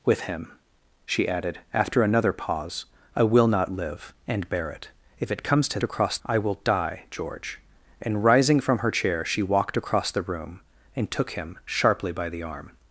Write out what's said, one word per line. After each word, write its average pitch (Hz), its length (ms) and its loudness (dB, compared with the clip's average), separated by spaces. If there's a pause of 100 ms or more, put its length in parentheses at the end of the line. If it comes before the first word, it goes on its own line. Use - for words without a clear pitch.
With 113 180 4
him," - 360 -8 (480)
she - 220 0
added, 87 320 -4 (140)
after 113 280 2
another 107 320 4
pause, 80 520 -6 (300)
"I 127 80 4
will 117 240 6
not 95 240 2
live 85 420 -6 (140)
and 101 220 -4
bear 82 220 -4
it. - 180 -14 (300)
If 113 120 -4
it - 120 -4
comes 143 260 2
to - 140 -4
across, - 420 0
I 113 140 0
will 101 260 -2
die, 90 460 0
George;" - 500 -8 (420)
and 104 200 0
rising 131 380 6
from 123 180 2
her 113 120 2
chair, 87 340 0
she - 160 -4
walked 98 360 0
across - 340 0
the 101 120 -2
room, 85 380 -8 (340)
and 117 160 -2
took - 200 -2
him 82 340 -8
sharply 101 480 0
by 87 160 -4
the 85 140 -8
arm. 78 300 -10 (180)